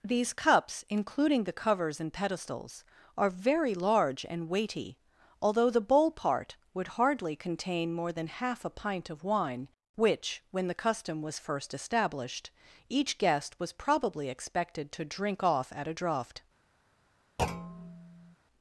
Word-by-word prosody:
These 245 +2 +1
cups, 310 -2 +5
including 255 +6 +2
the 180 -3 -5
covers 170 -9 +1
and 160 -1 -4
pedestals, 185 -1 -5 0.3
are 200 - +5
very 250 - +2
large 185 -7 +3
and 170 -1 -5
weighty, 205 +4 -2 0.5
although 230 +4 +5
the 240 -1 +3
bowl 285 +9 +6
part 315 - -1 0.2
would 185 0 -6
hardly 235 - +2
contain 170 0 -3
more 170 +1 -2
than 165 -1 -5
half 245 +7 -4
a - - -3
pint 195 -5 -5
of 160 +1 -11
wine, 165 -11 0 0.3
which, 220 0 +2
when 185 -1 -1
the 175 - -4
custom 220 -8 -1
was 155 -1 -5
first 140 -3 -5
established, 140 - -1 0.4
each 280 +2 +1
guest 145 -5 +2
was 175 -1 -5
probably 235 - +1
expected 165 +2 -4
to 165 - -6
drink 195 +6 -3
off 145 -8 +3
at 145 +1 -7
a - - -2
draught. 160 -8 -3
185 Hz, 140 wpm, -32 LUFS, 160-225 Hz, 0.5 s, bowl